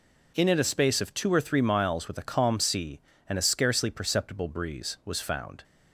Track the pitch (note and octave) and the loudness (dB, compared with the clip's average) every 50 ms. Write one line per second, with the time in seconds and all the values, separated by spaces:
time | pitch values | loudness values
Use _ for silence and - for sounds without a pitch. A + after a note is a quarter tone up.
0 | _ _ _ _ _ _ _ - E3+ F#3 F3+ D#3 C3 - - - C#3+ C3+ B2+ - | _ _ _ _ _ _ _ 2 4 4 4 4 2 0 2 2 2 2 2 0
1 | G2+ - _ - - G3+ F3+ D#3+ C#3 - D3+ C#3 B2 A2 G#2 G2+ G2 F#2 E2 E2+ | -2 -4 _ -4 0 2 2 2 2 2 2 2 4 4 4 4 2 2 0 -2
2 | - - E2 - - - - C#3 B2+ A#2+ A2+ G#2 - - - G2 E2+ D#2 C#2 - | -6 -8 -10 -8 -8 -2 0 2 2 2 2 2 0 0 -2 -2 -4 -6 -10 -14
3 | _ _ _ _ _ - G2 F#2+ F2+ - - - C3+ B2 A#2+ - - A2+ - - | _ _ _ _ _ -4 -4 0 0 0 2 2 2 2 2 0 -2 -2 -4 -4
4 | G#2 - - G#2 - - F#2+ G2+ F2+ D#2+ D#2 F2 E2+ E2 D2 B1 - - - _ | -4 0 0 -2 -2 -2 -6 -6 -6 -6 -4 -6 -6 -6 -6 -8 -10 -10 -12 _
5 | _ G2+ F2 - - - E2 C2+ A#1 G1+ G1+ - - _ _ _ _ _ | _ -8 -8 -6 -4 -4 -6 -6 -6 -12 -16 -20 -20 _ _ _ _ _